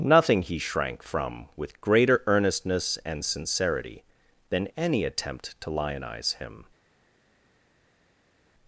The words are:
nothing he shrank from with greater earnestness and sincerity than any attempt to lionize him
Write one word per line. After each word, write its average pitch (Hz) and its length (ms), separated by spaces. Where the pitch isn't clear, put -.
nothing 139 380
he 85 160
shrank 69 460
from 62 420
with - 240
greater 120 460
earnestness 95 800
and 78 180
sincerity 76 760
than 95 260
any 156 280
attempt - 580
to - 80
lionize 69 680
him 57 260